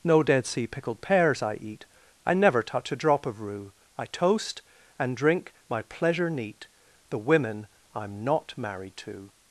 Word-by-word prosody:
No 160 Hz, -2 st, +6 dB
Dead 130 Hz, -5 st, +3 dB
Sea 120 Hz, -, -2 dB
pickled 120 Hz, -2 st, -8 dB
pears 175 Hz, -8 st, +4 dB
I 105 Hz, 0 st, -2 dB
eat; 110 Hz, 0 st, -13 dB, 0.4 s
I -, -, +4 dB
never 195 Hz, +1 st, +5 dB
touch 125 Hz, -2 st, -5 dB
a -, -, -1 dB
drop 145 Hz, -2 st, +2 dB
of 115 Hz, -4 st, -6 dB
rue; 100 Hz, -2 st, -10 dB, 0.3 s
I -, -, -5 dB
toast, 185 Hz, +6 st, 0 dB, 0.3 s
and 125 Hz, 0 st, -2 dB
drink 155 Hz, +7 st, +2 dB, 0.2 s
my -, -, -3 dB
pleasure 170 Hz, 0 st, 0 dB
neat, 115 Hz, -9 st, -8 dB, 0.5 s
The -, -, -3 dB
women 110 Hz, -6 st, +2 dB, 0.3 s
I'm 105 Hz, 0 st, -9 dB
not 150 Hz, +5 st, -1 dB
married 95 Hz, -2 st, -9 dB
to! 100 Hz, 0 st, -13 dB
130 Hz, 170 wpm, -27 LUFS, 105-160 Hz, 0.5 s, No